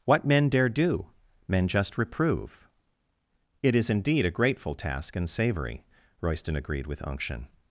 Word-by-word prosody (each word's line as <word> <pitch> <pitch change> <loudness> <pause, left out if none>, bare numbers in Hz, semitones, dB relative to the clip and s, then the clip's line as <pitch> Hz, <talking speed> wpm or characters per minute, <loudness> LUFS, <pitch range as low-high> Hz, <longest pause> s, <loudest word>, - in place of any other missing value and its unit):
What 140 +3 +5
men 145 0 +5
dare 130 -2 +4
do 145 - +1 0.4
men 90 0 +2
just 100 +1 0
reprove." 150 +7 -2 0.9
"It 130 -3 +4
is 115 -1 +3
indeed 140 +8 +2
a 90 - +1
grateful - - 0
task 70 +8 -5
and 85 -2 -2
savory," 105 - -1 0.4
Royston 80 -1 -2
agreed 75 -1 -5
with 70 - -8
unction. 65 -3 -6
100 Hz, 150 wpm, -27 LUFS, 80-135 Hz, 0.9 s, What